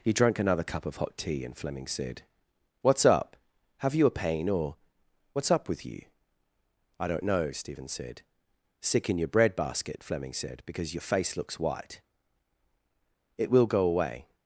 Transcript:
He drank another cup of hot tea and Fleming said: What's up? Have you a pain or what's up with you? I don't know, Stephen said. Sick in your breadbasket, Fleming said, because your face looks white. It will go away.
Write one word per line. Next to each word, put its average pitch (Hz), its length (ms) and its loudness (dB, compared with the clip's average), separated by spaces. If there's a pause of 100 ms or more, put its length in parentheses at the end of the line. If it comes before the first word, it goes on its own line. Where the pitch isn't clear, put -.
He 110 100 2
drank 120 260 4
another 95 240 2
cup - 220 -6
of 76 120 -6
hot - 200 -6
tea 71 280 -4
and 60 100 -12
Fleming 67 320 -8
said: 64 360 -8 (580)
What's 131 240 4
up? 101 320 6 (400)
Have 135 160 -2
you 151 140 6
a 117 40 6
pain 80 380 -2
or 80 260 -2 (580)
what's 143 180 0
up 165 180 2
with - 160 -4
you? 52 160 -12 (1000)
I 90 80 -2
don't 85 160 -2
know, 90 280 0
Stephen 67 360 -10
said. - 360 -12 (580)
Sick - 300 0
in 87 80 2
your 82 80 0
breadbasket, 87 760 2
Fleming 67 300 -6
said, 64 320 -10
because 82 280 -6
your 82 80 -6
face - 360 -2
looks - 220 -8
white. - 420 -4 (1400)
It 107 140 -2
will 123 160 6
go 104 140 2
away. 85 460 0 (180)